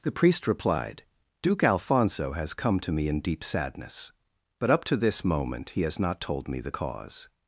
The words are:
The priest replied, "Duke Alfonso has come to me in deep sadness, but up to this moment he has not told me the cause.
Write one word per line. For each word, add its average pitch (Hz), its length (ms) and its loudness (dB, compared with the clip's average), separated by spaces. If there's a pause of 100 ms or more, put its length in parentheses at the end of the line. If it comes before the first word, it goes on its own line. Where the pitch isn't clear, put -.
The 147 80 -2
priest - 360 4
replied, 78 560 0 (380)
"Duke 196 220 2
Alfonso 101 720 2
has 78 200 -4
come 101 260 0
to - 120 -4
me 78 160 0
in 76 120 0
deep 78 240 -2
sadness, - 680 -6 (480)
but 120 120 2
up 147 140 4
to 135 120 2
this 110 260 2
moment 65 480 0
he - 100 -2
has 78 180 -2
not 87 200 -2
told 69 280 -4
me 64 120 -4
the 64 120 -8
cause. - 600 -8 (200)